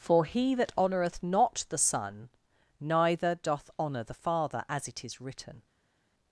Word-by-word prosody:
For 170 Hz, -1 st, +5 dB
he 250 Hz, +10 st, 0 dB
that 240 Hz, -, 0 dB
honoureth 185 Hz, -2 st, +1 dB
not 195 Hz, +6 st, +2 dB
the 160 Hz, -, -5 dB
Son, 105 Hz, -3 st, +2 dB, 0.5 s
neither 170 Hz, +3 st, +2 dB
doth 150 Hz, -5 st, -4 dB
honour 145 Hz, -7 st, -3 dB
the -, -, -14 dB
Father, 155 Hz, -8 st, -2 dB
as 140 Hz, -3 st, -4 dB
it 125 Hz, -, -11 dB
is 120 Hz, -1 st, -11 dB
written. 130 Hz, 0 st, -13 dB
160 Hz, 150 wpm, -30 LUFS, 135-175 Hz, 0.5 s, For